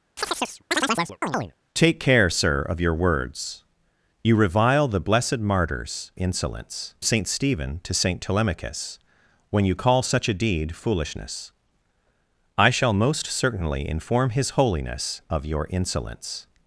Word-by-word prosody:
'Take 165 0 +4
care, 125 - +6
sir, 70 -4 +2
of 85 +2 -5
your 85 -1 +2
words. 80 -7 -2 0.6
You 115 0 +5
revile 115 - +4
the 100 -5 -1
blessed 115 - +2
martyrs, 90 - -2
insolence 90 0 -5
Saint - - +2
Stephen 85 - -1
to 95 - -6
Saint 90 0 +1
Telemachus, 100 -2 -3 0.5
when 100 -1 +2
you 90 -1 +1
call 125 +3 +4
such 125 -1 +1
a - - +2
deed 85 -5 -2
foolishness.' - - -5 1.1
'I 115 - +9
shall 125 -2 +2
most 145 +10 +1
certainly 80 - -2
inform 120 +11 0
his 130 -5 0
holiness 75 - -1
of - - -3
your 75 0 -4
insolence. 90 -1 -5
100 Hz, 120 wpm, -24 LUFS, 80-125 Hz, 1.1 s, I